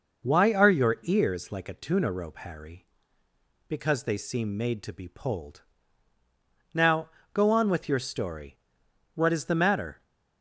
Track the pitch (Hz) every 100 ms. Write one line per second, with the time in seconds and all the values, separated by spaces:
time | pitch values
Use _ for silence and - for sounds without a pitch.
0 | _ _ 123 160 214 196 202 196 190 -
1 | - 208 120 90 - 98 - 92 - 190
2 | 135 92 82 - - 78 78 90 _ _
3 | _ _ _ _ _ _ _ 151 156 135
4 | - 104 - 120 107 101 120 110 - 95
5 | 90 - 139 95 73 - _ _ _ _
6 | _ _ _ _ _ _ _ 160 165 160
7 | 165 _ _ - 208 226 214 175 - 135
8 | - - 95 78 73 _ _ _ _ _
9 | _ - 165 165 147 165 185 185 82 -
10 | _ _ _ _